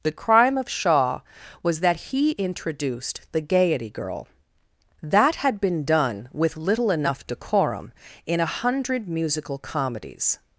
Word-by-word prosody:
The 155 Hz, -, +1 dB
crime 230 Hz, -, +5 dB
of 260 Hz, -2 st, -3 dB
Shaw 145 Hz, -8 st, +2 dB, 0.4 s
was 170 Hz, -2 st, 0 dB
that 175 Hz, -1 st, +3 dB
he 285 Hz, +3 st, +2 dB
introduced 155 Hz, -, -4 dB
the 160 Hz, -, 0 dB
Gaiety 160 Hz, -, +2 dB
Girl; -, -, -8 dB, 0.7 s
that 210 Hz, -, +4 dB
had 265 Hz, -7 st, 0 dB
been 175 Hz, -6 st, 0 dB
done, 130 Hz, -7 st, +1 dB
with 160 Hz, 0 st, -1 dB
little 205 Hz, +6 st, +1 dB
enough 145 Hz, -5 st, -1 dB
decorum, -, -, -1 dB, 0.3 s
in 170 Hz, +1 st, -1 dB
a 165 Hz, -, +3 dB
hundred 250 Hz, +2 st, -2 dB
musical 155 Hz, -4 st, -2 dB
comedies. 130 Hz, -7 st, -2 dB
165 Hz, 135 wpm, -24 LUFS, 150-210 Hz, 0.7 s, crime